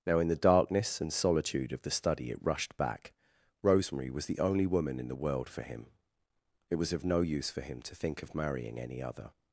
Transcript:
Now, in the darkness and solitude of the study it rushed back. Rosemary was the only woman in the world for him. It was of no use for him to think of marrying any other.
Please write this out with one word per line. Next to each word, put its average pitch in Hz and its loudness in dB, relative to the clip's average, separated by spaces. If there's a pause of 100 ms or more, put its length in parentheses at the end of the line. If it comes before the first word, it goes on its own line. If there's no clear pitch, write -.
Now, 82 4
in 82 4
the 82 4
darkness 92 4
and 80 -2
solitude 78 2
of 64 -8
the - -4
study 65 0
it - -6
rushed - -2
back. - -2 (480)
Rosemary 90 2
was 67 -4
the - -4
only 95 2
woman 78 0
in 62 -6
the 65 -4
world 67 -2
for - -10
him. 60 -10 (840)
It 85 2
was 82 0
of 85 -4
no 87 2
use 78 -2
for - -8
him 67 -10
to - -14
think - -4
of - -14
marrying 64 -4
any 62 -8
other. 62 -10 (220)